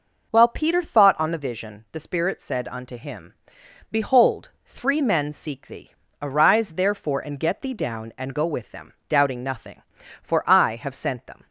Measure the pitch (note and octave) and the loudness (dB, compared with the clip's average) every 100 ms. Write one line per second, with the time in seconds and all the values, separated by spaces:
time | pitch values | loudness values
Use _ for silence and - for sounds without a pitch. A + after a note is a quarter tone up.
0 | _ _ _ A3+ A#3 - D4+ F4 - A3+ | _ _ _ 4 4 4 0 0 2 6
1 | G3 - D#3+ E3 C#3 A2+ A2 G#2+ _ D#3+ | 6 4 -2 -2 -4 -6 -10 -14 _ -10
2 | - F3 F3 - - B2+ A#2+ A#2+ B2+ A#2+ | -4 -2 -2 -4 -4 -4 -4 -10 -10 -12
3 | C#3+ G#2+ E2 _ _ _ - - - A3 | -10 -12 -14 _ _ _ -20 -20 -6 -4
4 | G#3 B3+ F3+ F2 - _ _ - B3 C#4+ | 4 6 6 2 -12 _ _ -6 -2 0
5 | C4 E3 D3 D3 D#3 C3+ - F#2+ - _ | 2 0 0 -4 -4 -6 -10 -16 -16 _
6 | _ _ C#3+ C#3 E3 A3 G#3+ E3 F#3+ G#3 | _ _ -4 2 4 4 0 -2 -2 -2
7 | D#3 C3+ C#3+ C#3 D#3 G3 C4 A#3 C3+ A2+ | -4 -4 -4 -4 -2 -2 -8 -6 -6 -6
8 | A2+ - C3 C3+ E3 C#3 - E2+ D#2 _ | -10 -8 -6 -4 -2 -4 -8 -18 -18 _
9 | _ D3 C#3+ B2 C3 B2+ G2+ E2+ _ _ | _ 2 2 0 -6 -8 -12 -20 _ _
10 | - - - D#3+ - F#3 C3 A#2 C#3+ - | -20 -20 -2 -2 4 4 4 -2 -8 -4
11 | D3+ B2 - - _ | -4 -4 -10 -20 _